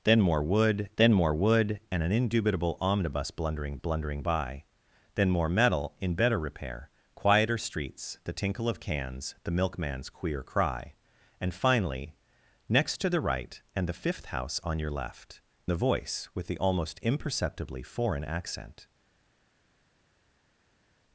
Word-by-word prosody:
Then 110 0 +8
more 80 -6 +4
wood 105 +4 +3
then 115 0 +8
more 85 -6 +4
wood, 105 +4 +3
and 90 -3 0
an 85 - 0
indubitable 105 -7 +2
omnibus 95 -2 0
blundering 75 -3 -4
blundering 75 -1 -3
by; 75 -4 -2 0.5
then 100 -2 +4
more 85 -3 +2
metal, 90 - +3
in 90 -3 -1
better 115 +1 +4
repair; 65 -5 -8 0.2
quieter 110 +3 +5
streets, 75 -9 -6
the - - -5
tinkle 110 +4 -2
of - - -3
cans, 65 -6 -5
the - - -3
milkman's 85 -7 -2
queer 70 -5 -5
cry; - - -1 0.5
and 90 -1 -1
finally, 90 - +1 0.5
"Next - - +3
to - - +2
the - - +2
right - - -3
and 95 - 0
the 85 +1 -5
fifth - - -3
house 65 +4 -3
on 80 -2 -2
your 75 -1 -3
left," 70 -3 -8 0.3
the 90 - +2
voice - - 0
with - - -6
the - - -3
almost 90 -4 0
imperceptibly 120 - -2
foreign 105 -12 -2
accent. 85 +2 -7
85 Hz, 140 wpm, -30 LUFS, 75-105 Hz, 0.5 s, Then